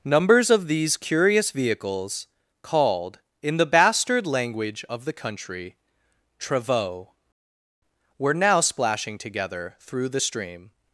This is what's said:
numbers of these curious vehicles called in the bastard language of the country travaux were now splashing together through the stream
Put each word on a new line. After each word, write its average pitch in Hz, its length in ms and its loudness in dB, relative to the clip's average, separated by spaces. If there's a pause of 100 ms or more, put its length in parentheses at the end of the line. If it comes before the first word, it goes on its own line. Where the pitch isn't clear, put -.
numbers 190 460 6
of 208 180 4
these 156 300 0
curious 202 540 2
vehicles 98 720 -4 (380)
called 101 560 0 (240)
in 151 140 -2
the 165 100 2
bastard 202 580 4
language 117 640 -4
of 117 160 -10
the 151 80 -6
country 92 640 -10 (640)
travaux 110 720 -4 (1080)
were 139 160 0
now 180 280 4
splashing 107 580 -2
together 95 600 -8
through 131 300 -6
the 135 100 -4
stream 95 540 -6 (220)